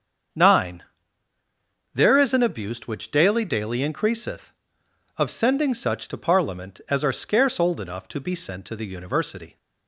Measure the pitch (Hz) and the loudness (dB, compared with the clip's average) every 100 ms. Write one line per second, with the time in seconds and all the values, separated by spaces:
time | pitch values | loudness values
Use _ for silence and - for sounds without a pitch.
0 | _ _ _ 151 185 175 92 87 - _ | _ _ _ 4 6 6 2 -10 -18 _
1 | _ _ _ _ _ _ _ _ _ 120 | _ _ _ _ _ _ _ _ _ 2
2 | 170 277 277 254 240 135 101 117 - 107 | 4 6 4 2 2 0 -6 -6 -6 -8
3 | - 143 180 226 196 107 107 120 143 156 | 0 2 4 2 -2 -2 -2 -2 -2 0
4 | 214 226 - 85 - _ _ _ _ _ | -2 0 -4 -8 -14 _ _ _ _ _
5 | _ - 147 - 233 269 294 247 120 107 | _ -4 -2 2 0 2 0 0 -2 -2
6 | - 123 - 185 131 90 95 - - 139 | -6 -6 2 2 2 -4 -10 -14 -4 0
7 | 139 - - 208 269 - 175 143 90 92 | 0 -2 0 2 2 2 0 0 -6 -8
8 | - 139 156 180 - 92 92 107 107 92 | -8 -8 -6 -6 -6 -8 -8 -8 -6 -8
9 | 90 139 160 92 82 _ _ _ | -4 -2 -2 -8 -14 _ _ _